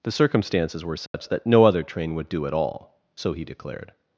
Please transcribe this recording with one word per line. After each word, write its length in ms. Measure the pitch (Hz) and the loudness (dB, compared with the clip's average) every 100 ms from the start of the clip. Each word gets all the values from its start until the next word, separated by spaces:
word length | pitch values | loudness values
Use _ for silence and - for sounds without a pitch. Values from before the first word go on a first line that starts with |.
The 80 | 117 | -6
circumstances 720 | - 147 113 - 92 82 82 | 0 2 2 0 -2 -2 -6
were 140 | 82 | -8
such 320 | 78 - - - | -10 -10 -14 -6
that 180 | - | -4
no 200 | 117 117 | 4 8
other 180 | 110 90 | 8 6
train 320 | 78 90 80 | -4 -6 -4
would 140 | 80 76 | -4 -4
do 180 | 85 71 | -4 -4
at 60 | |
all, 480 | 78 71 50 _ _ _ | -2 -4 -6 _ _ _
so 180 | - 95 | -8 -6
he 100 | 76 | -6
declared. 500 | 78 64 69 - - _ _ | -10 -14 -14 -14 -16 _ _